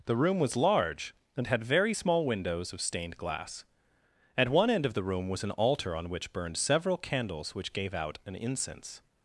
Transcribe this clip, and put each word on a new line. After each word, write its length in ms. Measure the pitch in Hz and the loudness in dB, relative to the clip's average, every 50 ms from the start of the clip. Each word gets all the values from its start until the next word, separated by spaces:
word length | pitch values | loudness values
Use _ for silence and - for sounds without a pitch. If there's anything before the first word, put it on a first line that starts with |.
| _ | _
The 100 | - 117 | 0 2
room 240 | 117 147 180 190 185 | 4 4 4 4 2
was 160 | 147 117 - | 2 2 2
large 580 | 120 143 190 208 165 90 82 76 - - - - _ _ _ _ | 4 4 6 6 4 2 2 -2 -6 -10 -12 -12 _ _ _ _
and 100 | 139 123 | -4 0
had 180 | 101 131 117 113 | 2 2 0 2
very 300 | 120 139 175 202 226 | 4 4 4 4 4
small 340 | 208 - - 185 170 170 160 | 0 0 2 2 4 4 4
windows 460 | 131 113 98 87 90 85 85 90 - | 2 0 0 0 -2 -2 -2 -4 -6
of 80 | - 90 | -6 -6
stained 360 | - - - 90 85 85 82 | -4 -4 -2 -4 -4 -6 -8
glass. 480 | - - 82 78 73 - - - - - _ _ _ _ _ _ _ _ _ _ _ _ _ _ - | -6 -4 -4 -4 -4 -6 -10 -12 -14 -16 _ _ _ _ _ _ _ _ _ _ _ _ _ _ 2
At 120 | 127 123 | 2 4
one 200 | 135 170 214 240 | 6 4 4 4
end 140 | 233 190 143 | 4 2 2
of 100 | 127 104 | 0 0
the 80 | 107 | 0
room 260 | 92 95 95 92 92 92 | 0 0 0 0 0 -2
was 160 | 95 90 - | -2 -2 -4
an 80 | 101 | -4
altar 440 | - - 110 123 143 - - 92 82 | 0 2 2 2 2 0 -2 -4 -4
on 140 | 80 85 87 | -4 -4 -4
which 220 | 90 85 - - | -6 -6 -6 -6
burned 260 | - 92 87 85 82 - | -6 -6 -6 -4 -4 -4
several 400 | - - 139 165 170 190 180 165 | 0 2 2 2 2 0 -2 -2
candles 560 | - - 147 131 120 98 85 76 76 - - | -2 -4 -2 -2 -2 -4 -6 -8 -8 -8 -8
which 180 | 101 90 - | -8 -8 -6
gave 220 | - 104 98 95 92 | -4 -4 -4 -4 -4
out 240 | 85 78 76 76 - _ | -4 -4 -6 -8 -10 _
an 100 | - 92 | -12 -10
incense. 680 | - 113 120 135 - - - - - - - - - _ _ _ _ | -6 -6 -4 -4 -4 -6 -8 -10 -14 -16 -16 -18 -18 _ _ _ _